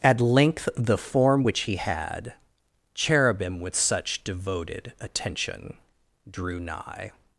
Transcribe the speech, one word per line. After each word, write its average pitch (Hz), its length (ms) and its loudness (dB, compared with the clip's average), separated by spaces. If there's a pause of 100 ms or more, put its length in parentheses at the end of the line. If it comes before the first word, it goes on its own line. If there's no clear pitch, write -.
At 127 160 6
length 135 560 4
the 110 220 2
form 135 460 4
which 117 200 2
he 98 160 -2
had 82 600 -6 (600)
cherubim 101 680 2
with 87 140 -6
such - 500 -2
devoted 92 760 -6
attention - 760 -6 (520)
drew 90 300 -6
nigh. - 520 -10 (280)